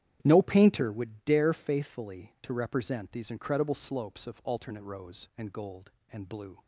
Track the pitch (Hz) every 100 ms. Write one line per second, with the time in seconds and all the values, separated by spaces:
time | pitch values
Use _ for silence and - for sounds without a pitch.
0 | _ _ 143 170 190 202 208 - 120 107
1 | 117 107 - 151 151 160 - 143 143 -
2 | 104 92 95 _ - 120 117 135 110 123
3 | 98 120 110 110 - 143 147 143 - 135
4 | 107 - - - - 117 - 104 101 98
5 | 90 87 - - 107 101 101 92 95 _
6 | _ 113 92 107 101 85